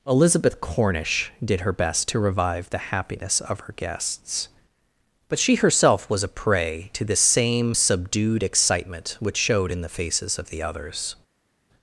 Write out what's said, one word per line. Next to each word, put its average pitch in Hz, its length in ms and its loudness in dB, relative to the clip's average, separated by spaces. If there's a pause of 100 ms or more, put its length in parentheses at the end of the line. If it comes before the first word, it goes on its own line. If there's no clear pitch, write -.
Elizabeth 143 520 4
Cornish - 720 -2 (140)
did 101 160 0
her 92 120 -2
best 82 340 -2
to - 120 -2
revive 90 500 0
the - 200 -6
happiness 95 500 -4
of - 220 -6
her - 140 -14
guests, - 760 -6 (800)
but 147 80 -2
she - 180 4
herself 151 540 4
was 101 140 0
a 98 40 -4
prey 85 680 -2
to - 120 -4
the 107 100 0
same 120 600 2
subdued 107 680 0
excitement 90 760 -2
which 101 180 -2
showed 98 360 0
in 87 80 -4
the 80 80 -8
faces - 500 -4
of - 120 -12
the 78 120 -6
others. 78 540 -8 (680)